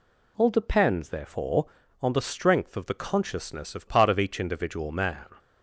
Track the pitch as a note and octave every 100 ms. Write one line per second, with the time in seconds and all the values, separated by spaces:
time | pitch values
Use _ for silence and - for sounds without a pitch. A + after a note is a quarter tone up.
0 | _ _ _ - A#3 A3 - G#3+ E3 F2+
1 | D#2 D#2 C#2+ - C2+ D2 - _ _ _
2 | B2+ B2+ - - F3+ E3 - G#2+ F2+ -
3 | - G3+ - E2+ - D#2 D2+ - - A#2
4 | G#2+ G2 G2+ - F2+ E2 E2+ E2+ D2+ E2
5 | F#2+ D2+ C#2+ - _ _